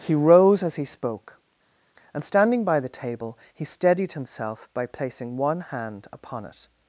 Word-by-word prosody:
He 160 - -1
rose 180 +6 +7
as 170 -4 -2
he 145 - -5
spoke, 120 -5 -5 0.7
and 145 - -6
standing 220 +4 +3
by 160 -5 +2
the 130 - -8
table, 120 -3 -10
he 155 - -11
steadied 180 +4 +1
himself 115 -6 -8
by 125 0 -4
placing 125 -2 -7
one 150 +5 -1
hand 115 - -10
upon - - -13
it. - - -18
145 Hz, 165 wpm, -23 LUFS, 120-175 Hz, 0.7 s, rose